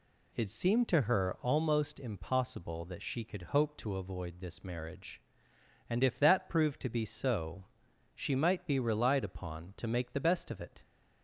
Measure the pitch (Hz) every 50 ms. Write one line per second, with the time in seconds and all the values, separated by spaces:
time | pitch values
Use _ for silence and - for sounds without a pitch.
0 | _ _ _ _ _ _ _ - 113 101 - - - 185 208 240 240 - - 151
1 | 113 101 120 98 95 92 - - - 120 135 156 160 160 151 151 147 - - -
2 | 139 117 104 - - - 127 127 123 - - 104 85 87 82 82 85 87 92 -
3 | - - - 127 110 - - 95 87 - - 143 156 151 - - - 110 95 95
4 | 92 92 95 90 90 87 87 87 92 87 - - - 92 87 82 80 80 87 90
5 | - - - - _ _ _ _ _ _ _ _ _ _ _ _ _ _ 117 120
6 | 120 107 - - 143 156 185 - - - - 165 156 151 139 - - 120 117 117
7 | 110 - - - - 131 117 90 80 80 85 95 95 - _ _ _ _ _ _
8 | _ _ _ - - - 135 131 147 175 190 170 - - 139 135 120 117 107 107
9 | 117 127 139 139 113 92 _ - 95 82 78 80 82 95 98 - - 113 117 123
10 | 123 - - - 135 170 180 - - - 113 90 87 - _ - - _ _ _
11 | _ _ _ _